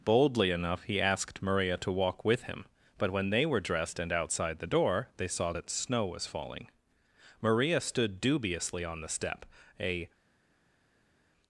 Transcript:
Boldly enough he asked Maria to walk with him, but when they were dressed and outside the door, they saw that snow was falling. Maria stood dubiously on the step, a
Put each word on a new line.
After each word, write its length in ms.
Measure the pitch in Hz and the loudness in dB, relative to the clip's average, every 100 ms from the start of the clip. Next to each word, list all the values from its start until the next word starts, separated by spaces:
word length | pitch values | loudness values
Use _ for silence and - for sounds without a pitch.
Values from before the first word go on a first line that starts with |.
Boldly 460 | - 113 147 117 95 | 6 6 6 4 2
enough 320 | 87 87 90 | 2 0 -2
he 180 | - 101 | -2 0
asked 400 | 95 98 - - | 2 2 -2 -4
Maria 360 | 95 98 92 90 | 0 2 2 0
to 140 | - | -2
walk 340 | 92 92 - | 2 0 2
with 180 | 107 120 | 2 2
him, 220 | - - - _ _ - | 0 -12 -14 _ _ -4
but 140 | 101 | -2
when 180 | 95 98 | 0 2
they 160 | 107 | 2
were 160 | 160 120 | 2 0
dressed 380 | 87 85 82 - | 0 -2 -2 -4
and 120 | 85 | -2
outside 480 | 85 80 - 85 80 | 0 0 -2 -2 -4
the 80 | 85 | 0
door, 420 | 147 139 92 123 - | 2 2 0 -2 -6
they 100 | 90 | -4
saw 260 | - 87 | -2 -2
that 200 | 85 - | -2 -6
snow 360 | - - 120 98 | -6 -2 0 -2
was 200 | 82 - | -4 -8
falling. 440 | 80 64 65 - _ _ _ _ _ - - | -8 -8 -10 -14 _ _ _ _ _ -20 -2
Maria 400 | 110 113 143 160 | 2 4 4 0
stood 400 | - - 113 95 | 0 0 0 0
dubiously 640 | 127 151 107 82 - 90 | 0 2 0 -2 -4 -4
on 160 | 85 80 | -4 -6
the 80 | 78 | -6
step, 380 | - 87 - - - - - | -4 -4 -6 -12 -20 -20 -6
a 300 | 95 87 82 _ _ _ _ _ _ _ _ _ _ _ _ _ | -4 -2 -6 _ _ _ _ _ _ _ _ _ _ _ _ _